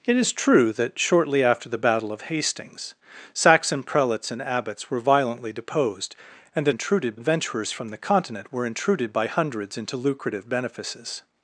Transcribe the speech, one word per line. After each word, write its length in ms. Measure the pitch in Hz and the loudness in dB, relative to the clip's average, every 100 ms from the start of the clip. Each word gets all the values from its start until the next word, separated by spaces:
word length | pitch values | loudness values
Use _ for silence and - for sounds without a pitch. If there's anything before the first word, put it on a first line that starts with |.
It 120 | - 247 | 2 2
is 140 | 240 | 2
true 420 | - - 269 113 | 0 4 6 6
that, 240 | 110 117 - | 2 -2 -2
shortly 460 | - 175 143 139 | 2 2 4 4
after 260 | 123 117 123 | 4 2 -2
the 80 | 117 | 0
battle 340 | 123 113 110 | 2 2 -2
of 100 | 107 | -10
Hastings, 760 | - 160 143 - - - - - _ - - | -6 -4 -4 -6 -14 -16 -18 -18 _ -20 -14
Saxon 500 | - 175 160 - 139 | 4 6 6 4 -4
prelates 480 | - 151 131 110 - | 0 0 2 -2 -4
and 100 | 117 | -8
abbots 480 | 135 123 110 104 - | -4 -4 -4 -10 -6
were 100 | 123 | -2
violently 540 | 117 139 127 117 117 | 4 4 2 -4 -8
deposed, 640 | 110 - 160 123 92 - - - - _ | -10 -4 -2 -2 -2 -12 -12 -20 -20 _
and 100 | - | 0
that 100 | 147 | 0
intruded 460 | 123 - 202 123 | 0 0 0 0
adventurers 580 | 110 120 160 - 120 104 | -2 -2 0 -2 -4 -6
from 180 | - 113 | -8 -10
the 80 | 107 | -10
Continent 540 | - 196 - 107 - | 0 0 0 -12 -8
were 140 | 123 120 | -4 -4
intruded 460 | 113 - 190 117 | -2 0 0 0
by 140 | 113 110 | 0 0
hundreds 500 | - 156 110 101 - | 0 -2 -4 -6 -8
into 200 | 110 131 | -8 -2
lucrative 520 | 135 139 127 104 113 | -2 -2 -4 -6 -4
benefices. 720 | 123 123 - 101 117 117 - _ _ | -4 -4 -8 -12 -12 -12 -14 _ _